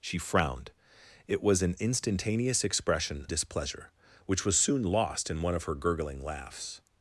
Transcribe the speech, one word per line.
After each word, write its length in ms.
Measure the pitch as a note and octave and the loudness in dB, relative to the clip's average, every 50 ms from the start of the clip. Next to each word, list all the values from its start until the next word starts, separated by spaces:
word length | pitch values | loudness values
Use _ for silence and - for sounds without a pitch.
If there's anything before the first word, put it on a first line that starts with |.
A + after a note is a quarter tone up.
She 160 | - - - | -6 -4 -4
frowned. 540 | E2+ - - - F#2+ E2 C#2 B1 B1+ B1+ - _ _ _ _ - - - - - - - | -4 -4 2 4 4 4 4 -2 -8 -10 -16 _ _ _ _ -20 -20 -20 -20 -20 -20 -4
It 140 | - G#2 - | -4 -2 2
was 200 | - G#2 G2 F2+ | 4 4 6 6
an 140 | F#2 F2 F2+ - | 4 2 2 0
instantaneous 840 | - A#2 B2+ - - A#2 G2+ F2+ - A2 G#2+ A2+ B2 C3 B2 - - | 0 0 0 0 0 0 -2 0 0 0 0 0 0 0 0 0 0
expression 640 | G2 - - - - E2 D#2+ - - D2+ C#2+ C#2 | 2 0 0 2 2 2 2 0 -4 -4 -8 -6
displeasure 640 | - - D#2+ - - - D#2 C#2+ B1+ - - - - _ _ _ - - - _ | -4 -4 -4 -4 -4 -4 -4 -4 -4 -8 -10 -14 -18 _ _ _ -20 -20 -14 _
which 200 | - F#2+ F#2+ - | -2 -2 2 2
was 120 | G#2+ F#2+ | 2 4
soon 260 | - - - C#3+ C3+ A2+ | 4 4 4 2 2 2
lost 460 | F2 F#2+ A2 G#2+ D2 - - - - | 2 4 2 2 2 -2 -4 -4 -4
in 120 | E2 D#2+ | -2 0
one 140 | E2+ F2+ F2 | 0 0 0
of 80 | E2 - | 0 -2
her 120 | - D#2+ | -4 -6
gurgling 460 | C#2 D#2 E2+ E2+ D#2 D#2 D2 C2+ C2+ | 0 0 0 0 0 -2 -6 -6 -8
laughs. 600 | C2+ D#2 D2+ C#2 C2 - - - - - - - _ _ _ _ | -6 -6 -6 -8 -10 -12 -12 -12 -12 -12 -12 -16 _ _ _ _